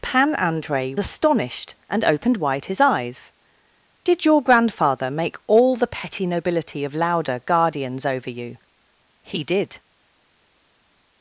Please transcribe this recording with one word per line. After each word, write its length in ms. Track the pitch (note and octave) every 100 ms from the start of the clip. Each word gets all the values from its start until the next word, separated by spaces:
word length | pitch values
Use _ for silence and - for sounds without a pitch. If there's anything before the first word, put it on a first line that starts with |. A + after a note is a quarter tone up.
Pan 340 | - B3+ C#4+
Andrei 600 | D#4 F3 D#3+ D3+ C#3 C3 C3+
astonished 760 | G3 - D#4 C4 B2+ - - - _
and 140 | G#3+ -
opened 320 | D3+ A#3 A3
wide 280 | D3 C3+ -
his 140 | F#3+
eyes, 540 | C#4 E3 A#2+ B2+ - _ _ _ _ _ _ _
"Did 220 | - F4
your 180 | D#4 D4+
grandfather 680 | B3 A#3+ A#3 - D3+ C3 C3
make 260 | D3 E3+ - -
all 300 | A3 B3+ B3
the 120 | A#3
petty 380 | - - - F#3
nobility 600 | F3 F3+ E3+ - D3 C#3
of 80 |
Lauda 480 | D3+ E3+ E3+ D3 B2
guardians 600 | - E3+ E3 D3 C3 C3 C#3
over 240 | C3 B2+
you?" 260 | A#2+ A#2+ A#2+ _ _ _ _ _ _
"He 220 | - F3+
did. 360 | C#3+ F#3 E3+ - _ _ _ _ _ _ _ _ _ _ _ _ _ _